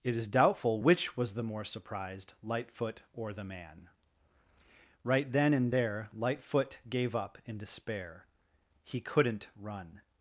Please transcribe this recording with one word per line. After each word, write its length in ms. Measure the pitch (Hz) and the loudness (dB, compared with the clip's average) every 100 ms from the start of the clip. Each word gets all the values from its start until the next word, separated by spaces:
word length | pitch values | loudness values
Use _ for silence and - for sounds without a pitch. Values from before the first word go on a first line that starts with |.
It 120 | 127 | -2
is 120 | 117 107 | -2 0
doubtful 540 | 127 160 208 120 110 | 6 6 4 0 4
which 380 | 127 180 - - | 6 6 2 -4
was 160 | 117 | -4
the 100 | 104 | -2
more 220 | 113 107 | -4 -6
surprised, 680 | 104 110 - 101 95 95 - - | -8 -10 -8 -8 -6 -8 -12 -12
Lightfoot 580 | 110 117 - - 113 - _ | -4 -4 -4 -6 -6 -6 _
or 200 | - 107 | -10 -8
the 100 | 101 | -8
man. 460 | 95 92 82 80 85 _ _ _ _ _ _ _ _ - _ _ | -10 -10 -12 -18 -20 _ _ _ _ _ _ _ _ -20 _ _
Right 280 | 117 131 139 | 2 2 2
then 220 | 135 147 | 2 4
and 200 | 143 123 | 4 4
there 380 | 127 117 104 107 | 2 0 -2 -8
Lightfoot 680 | 110 120 143 - 143 131 - 117 | -2 -2 -2 2 2 2 -6 -4
gave 280 | 123 123 113 | -2 0 -2
up 220 | 98 - - | -4 -12 -10
in 120 | 107 | -10
despair. 680 | 104 - - 104 87 85 _ _ _ _ _ _ | -8 -8 -6 -6 -8 -14 _ _ _ _ _ _
He 180 | - 123 | -8 -8
couldn't 480 | - - 123 107 - - | 2 4 4 0 -10 -12
run. 420 | 104 101 85 92 _ _ | -10 -10 -12 -18 _ _